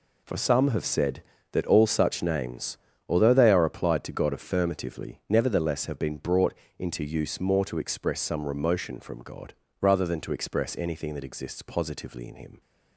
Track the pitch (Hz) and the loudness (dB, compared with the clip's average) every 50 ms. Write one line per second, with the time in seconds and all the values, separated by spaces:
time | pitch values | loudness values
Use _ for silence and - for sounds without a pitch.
0 | _ _ _ _ _ - - 90 - - 120 123 135 139 117 90 - - - - | _ _ _ _ _ -6 -4 -4 2 2 4 4 4 2 0 -2 -2 -2 0 0
1 | 73 69 65 - _ _ _ _ _ _ - 80 78 - 92 107 110 107 - - | 0 0 -2 -6 _ _ _ _ _ _ -2 -2 2 6 6 6 6 4 4 2
2 | 92 - - - - 87 80 73 62 62 62 57 - - - _ _ _ _ _ | 2 2 2 -2 -2 -2 0 -2 -4 -6 -8 -10 -10 -12 -12 _ _ _ _ _
3 | _ - 82 90 107 117 127 131 123 113 98 90 85 78 - - - 87 82 76 | _ 0 2 4 6 6 8 8 8 8 6 6 4 2 0 0 0 2 2 0
4 | - - 71 - 80 73 71 - - - - 90 87 85 80 - - 65 - - | -2 -6 -2 0 0 0 0 -4 -6 -2 0 0 0 0 -2 -4 -8 -10 -8 -8
5 | 53 55 60 _ _ _ 104 113 117 127 107 90 78 78 73 - - - 76 - | -10 -10 -12 _ _ _ 2 4 4 4 2 2 2 0 -2 -2 -4 -8 -4 -4
6 | 82 78 76 73 - 85 90 92 92 - - _ _ _ _ _ 92 87 - - | -2 -4 -4 -4 -2 0 2 2 2 2 0 _ _ _ _ _ -6 -4 -4 -4
7 | 76 73 78 78 76 - - - 95 95 98 98 98 - 90 80 69 - - - | -6 -2 -2 -2 -2 -2 -4 -4 0 2 2 2 0 0 -4 -6 -4 -6 -8 -4
8 | - 82 71 - - - 82 76 76 71 71 71 73 82 90 90 - - 67 55 | -4 -4 -2 -2 -4 -4 -4 -4 -4 -4 -4 -2 0 0 0 -2 -4 -8 -10 -12
9 | - - 58 58 60 - - - - - - _ _ _ _ _ - 98 98 92 | -10 -12 -12 -12 -12 -14 -14 -14 -14 -16 -18 _ _ _ _ _ 4 4 4 4
10 | 92 85 85 78 - - 76 - - - - 76 69 67 - - 85 85 80 - | 2 0 0 -4 -2 -4 -4 -4 -4 -4 -2 -2 -2 -2 -4 -4 -4 -4 -4 -4
11 | - 76 76 71 67 67 - - 67 65 - - - - - 87 82 78 73 - | -6 -6 -6 -6 -8 -10 -10 -10 -10 -10 -10 -12 -14 -6 -4 -4 -2 -2 -6 -8
12 | - 65 - 62 58 55 55 - 55 50 - - _ _ _ _ _ _ _ | -10 -12 -10 -12 -12 -12 -12 -14 -16 -16 -18 -20 _ _ _ _ _ _ _